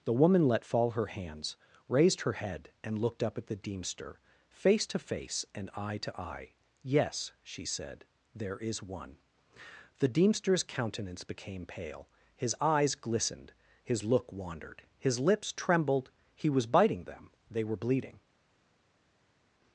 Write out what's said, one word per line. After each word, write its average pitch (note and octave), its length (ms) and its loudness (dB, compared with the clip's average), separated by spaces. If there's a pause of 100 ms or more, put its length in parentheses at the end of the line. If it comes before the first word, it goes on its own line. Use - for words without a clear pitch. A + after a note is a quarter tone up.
The A#2+ 80 0
woman D#3+ 340 6
let A2+ 180 2
fall A#2+ 260 2
her G#2+ 160 -2
hands, D#2 500 -10 (300)
raised D#3 340 4
her B2 120 0
head, F2 360 -8 (140)
and G#2+ 140 -4
looked A2+ 240 -2
up A2 160 -2
at A#2 100 -10
the A2+ 80 -4
Deemster, F#2 600 -10 (340)
face - 380 2
to - 120 -6
face - 540 -6
and G2 220 -8
eye G#2 240 -6
to - 200 -8
eye. C#2 360 -10 (260)
"Yes," C3 520 0 (100)
she - 220 -12
said, - 400 -8 (280)
"there G2 240 -4
is A2+ 240 -4
one." E2+ 360 -10 (840)
The C#3 100 4
Deemster's F3+ 540 4
countenance G2+ 600 -4
became F#2 440 -10
pale, C#2+ 420 -10 (260)
his A#2 240 -2
eyes D3 360 4
glistened, A2 580 -4 (300)
his A2+ 200 -2
look A#2+ 280 2
wandered, F2 520 -10 (140)
his B2 220 0
lips F#3+ 340 2
trembled C3+ 560 2 (260)
he - 140 0
was C3+ 160 4
biting A#2+ 380 4
them, - 260 -16 (200)
they A2 140 -2
were G#2+ 140 -2
bleeding. A#2+ 420 -2 (1600)